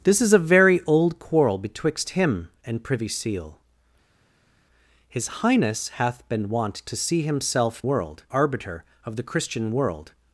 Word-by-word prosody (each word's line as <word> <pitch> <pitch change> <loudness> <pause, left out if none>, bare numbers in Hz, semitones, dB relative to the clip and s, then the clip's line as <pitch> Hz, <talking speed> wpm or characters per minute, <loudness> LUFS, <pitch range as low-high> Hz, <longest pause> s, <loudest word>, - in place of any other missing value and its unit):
This 195 +3 +5
is 220 -3 +4
a 215 - +10
very 185 +2 +7
old 165 +2 +3
quarrel 150 -12 +2
betwixt 145 +10 -4
him 135 - 0 0.2
and 115 -1 -6
Privy 115 -3 -3
Seal. 90 -8 -6 1.5
His 120 -3 -4 0.2
Highness 225 - +2
hath 120 0 -3
been 110 -4 -3
wont 110 -3 -3
to - - -9
see 170 -1 0
himself 135 -6 -1
world 115 - -3
arbiter 125 - -2 0.2
of 115 -2 -9
the 125 - -6
Christian 120 -10 -4
world. 100 - -3
125 Hz, 145 wpm, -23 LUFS, 110-160 Hz, 1.5 s, a